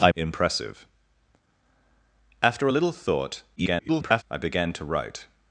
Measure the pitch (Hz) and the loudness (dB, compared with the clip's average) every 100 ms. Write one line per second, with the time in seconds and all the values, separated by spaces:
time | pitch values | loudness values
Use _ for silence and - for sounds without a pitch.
0 | 90 82 80 - 87 - 53 - - _ | 6 4 -2 0 0 0 -8 -12 -20 _
1 | _ _ _ _ _ _ _ _ _ _ | _ _ _ _ _ _ _ _ _ _
2 | _ _ _ _ 117 117 139 135 175 - | _ _ _ _ 0 2 0 2 0 -2
3 | - 76 67 - _ - 90 85 - 160 | -2 0 -2 -10 _ -6 -2 -2 0 -2
4 | - 113 - 76 82 90 87 85 76 78 | 2 0 0 -6 -4 -2 -2 -4 -4 -4
5 | 55 - - _ _ | -4 -14 -20 _ _